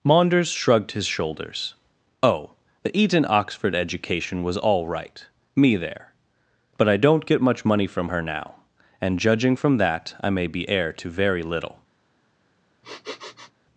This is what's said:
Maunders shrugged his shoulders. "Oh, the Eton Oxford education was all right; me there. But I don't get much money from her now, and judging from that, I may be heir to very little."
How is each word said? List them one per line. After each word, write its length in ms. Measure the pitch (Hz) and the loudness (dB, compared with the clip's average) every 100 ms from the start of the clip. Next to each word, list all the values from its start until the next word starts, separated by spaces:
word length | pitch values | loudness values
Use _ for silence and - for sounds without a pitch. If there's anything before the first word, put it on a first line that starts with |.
Maunders 460 | 139 165 180 175 165 | 6 4 4 2 0
shrugged 440 | - - 113 98 | -2 2 2 2
his 120 | 107 | -6
shoulders. 680 | 95 - 80 76 - - - _ _ _ _ _ | -6 -4 -6 -6 -12 -10 -14 _ _ _ _ _
"Oh, 300 | 127 82 76 _ _ _ | 2 2 -8 _ _ _
the 160 | - 196 | -4 0
Eton 260 | 208 170 - | 2 2 2
Oxford 460 | 104 101 - 104 | 2 0 -4 -2
education 680 | 87 87 90 - 87 - 90 | -2 -4 -6 -4 -6 -4 -4
was 160 | 87 90 | -4 -2
all 300 | 110 95 82 | 0 0 -2
right; 360 | 80 - - - _ _ | -8 -10 -20 -20 _ _
me 200 | - 139 | 2 2
there. 380 | 101 78 - - _ _ _ _ _ _ - | 2 -4 -12 -20 _ _ _ _ _ _ 2
But 100 | 107 | 4
I 80 | 101 | 6
don't 300 | 139 160 147 | 4 4 2
get 160 | 143 | 2
much 240 | 127 120 110 | 2 2 2
money 200 | 104 98 | 2 0
from 220 | - 87 | -4 -4
her 160 | 87 | -4
now, 320 | 80 76 - - _ _ _ _ | -4 -8 -10 -20 _ _ _ _
and 180 | 95 90 | -4 0
judging 380 | 110 113 127 | 2 2 2
from 240 | 127 147 127 | 2 2 2
that, 360 | 90 80 - - | 2 0 -10 -6
I 80 | 101 | -2
may 200 | 95 90 | -2 -2
be 200 | 90 - | -6 -2
heir 240 | 98 80 | -2 -2
to 160 | - 90 | -6 -10
very 340 | 82 98 90 | -2 -2 -2
little." 360 | 82 82 - - _ _ _ _ _ _ _ _ _ _ - - - - - - - _ _ | -4 -6 -8 -16 _ _ _ _ _ _ _ _ _ _ -20 -18 -16 -16 -18 -20 -20 _ _